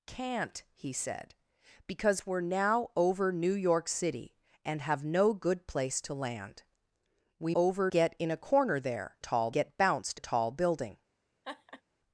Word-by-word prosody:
"Can't," 250 -4 -5
he 140 - -9
said, - - -5 0.5
"because 200 +1 +1
we're 185 -2 -2
now 200 +6 +2
over 185 +2 +3
New 175 +1 +1
York 170 -4 +2
City 165 -3 -3 0.3
and 155 -1 -4
have 145 -1 -1
no 185 +8 +4
good 180 -2 -2
place 130 -3 -1
to - - -7
land. 120 -8 -7 0.8
We 165 +1 -2
over 185 +2 +3
get 165 -3 +3
in 165 -1 -1
a 160 - -1
corner 275 - +3
there 130 -3 -6
tall 115 -1 0
get 150 - -1
bounced 190 -2 +2
a - - -14
tall 115 -2 0
building." 150 - -1
175 Hz, 150 wpm, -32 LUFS, 145-190 Hz, 0.8 s, no